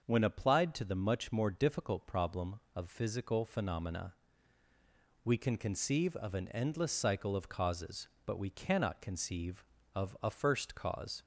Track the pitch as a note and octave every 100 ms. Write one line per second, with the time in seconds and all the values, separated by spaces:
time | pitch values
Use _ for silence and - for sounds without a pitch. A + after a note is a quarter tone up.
0 | - A2+ G#2+ - C3 D3 F3 - G2 F#2+
1 | G2 B2 - A2 G#2+ F2+ D3 - - F#2
2 | - F#2 F2 F2+ F2+ G#2+ _ - F2 -
3 | A#2 A#2 - A2+ A2+ - G2+ E2 E2+ E2+
4 | F#2+ - _ _ _ _ _ _ _ _
5 | _ _ A#2 A#2+ C3 A#2 G#2+ F#2+ - C#3+
6 | F3+ - G#2 F#2+ F#2 A2+ C3+ D#3 E3 -
7 | A2 G2 G#2 G2 - - F2+ F2 E2 F#2+
8 | - _ - F#2 G2 - - F#3+ A2+ -
9 | - F2+ - F2+ E2+ F2+ - _ _ G2
10 | F#2+ - G#2+ - C#3+ C3 - - F2 A#1
11 | B1 -